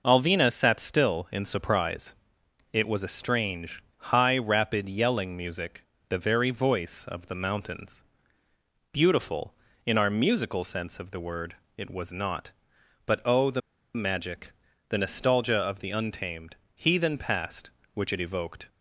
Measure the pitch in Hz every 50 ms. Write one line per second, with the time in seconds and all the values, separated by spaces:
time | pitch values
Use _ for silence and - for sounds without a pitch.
0 | _ 123 127 131 127 170 196 190 143 120 - - - 120 110 - - - - 156
1 | 139 110 85 82 90 - 107 101 101 - - 98 - - 110 95 85 82 - -
2 | - - - _ _ _ _ _ _ _ _ _ _ _ - 110 107 107 110 98
3 | 95 90 - - - - 123 117 110 101 92 87 85 82 - - _ _ _ _
4 | - - - 123 127 127 131 131 117 104 104 107 107 - - 104 98 98 98 101
5 | 113 123 127 110 95 92 90 90 87 87 85 90 85 82 _ - _ _ _ _
6 | _ _ 95 90 - 107 113 117 123 127 123 107 131 135 123 95 85 - - -
7 | - - 92 92 87 - 92 92 95 95 104 104 - - 90 - - - - -
8 | _ _ _ _ _ _ _ _ _ _ _ _ _ _ _ _ _ _ - 139
9 | 151 185 175 127 - - 82 76 - - _ _ _ _ _ _ _ 120 113 110
10 | 104 101 101 107 123 185 240 202 120 - - 92 90 - - 92 87 85 - -
11 | 90 87 - 90 85 87 85 85 82 85 - _ _ _ _ - 101 95 95 92
12 | 87 85 87 90 101 95 87 - - - _ _ _ _ _ _ _ _ _ _
13 | _ - 110 - - 120 123 127 135 139 127 127 _ _ _ _ _ _ - 117
14 | 104 98 95 90 80 90 87 - - - _ _ _ _ _ _ _ _ - 101
15 | 98 92 - - - 131 127 127 113 123 113 104 92 98 98 98 - 95 101 110
16 | 113 110 - - 98 90 85 82 82 80 - _ _ _ _ _ - 160 175 180
17 | 165 160 151 131 - - 107 90 82 - - - - - _ _ _ _ _ 107
18 | 98 - 98 90 87 85 92 90 85 85 - - - - _ _